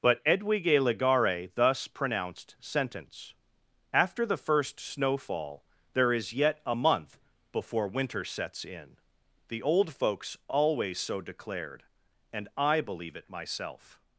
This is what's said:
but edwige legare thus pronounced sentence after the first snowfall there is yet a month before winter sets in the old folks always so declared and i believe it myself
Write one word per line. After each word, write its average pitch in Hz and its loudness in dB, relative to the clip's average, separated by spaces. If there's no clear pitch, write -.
but 120 4
edwige 185 4
legare 117 2
thus 127 2
pronounced 110 -6
sentence - -6
after 180 2
the 196 0
first - 0
snowfall 98 -4
there 123 2
is 113 -2
yet 143 0
a 120 0
month 123 0
before 110 -2
winter 113 -2
sets - -8
in 82 -14
the 113 -6
old 165 2
folks - -2
always 135 0
so 98 -4
declared 85 -10
and 104 -8
i 147 2
believe 85 -8
it 85 -14
myself 82 -10